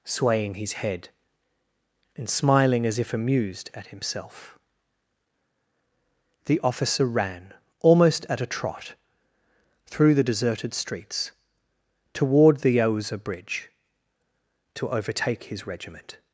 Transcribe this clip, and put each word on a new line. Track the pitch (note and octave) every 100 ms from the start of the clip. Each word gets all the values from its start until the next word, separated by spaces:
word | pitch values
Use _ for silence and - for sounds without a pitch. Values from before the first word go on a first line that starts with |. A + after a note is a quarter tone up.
Swaying | - - B2 A2 G#2
his | F#2+ G#2+
head | - A2 F2+ - _ _ _ _ _ _ _ _ _ _
and | - A#2
smiling | - C#3+ C3+ C3+ A#2+
as | A#2 A2
if | A#2
amused | A2+ A#2 C3+ G2+ F2 -
at | - -
himself, | G2 - G#2 E2+ - - - _ _ _ _ _ _ _ _ _ _ _ _ _ _ _ _ _ _
the | - D3+
officer | C3 - B2 -
ran | C3 A#2 G2 F2+ F#2+ - _ _
almost | E3 E3+ E3+ - -
at | B2+
a |
trot | A#2+ - - - - - _ _ _ _ _ _ _ _ _
through | - D3+
the | C#3+
deserted | B2 G#2+ A#2 A2+ A#2+
streets | - - F#2+ - - - _ _ _ _ _ _ _ _
toward | - C#3 C#3+ D#3 C#3
the | C3+ A#2+
Yaúza | A2+ G#2+ G#2 G#2
bridge | G#2 F2+ G2 - - _ _ _ _ _ _ _ _ _ _
to | - B2
overtake | A#2 G#2 - - A2+
his | - G2+ -
regiment. | F2+ - D#2+ - - _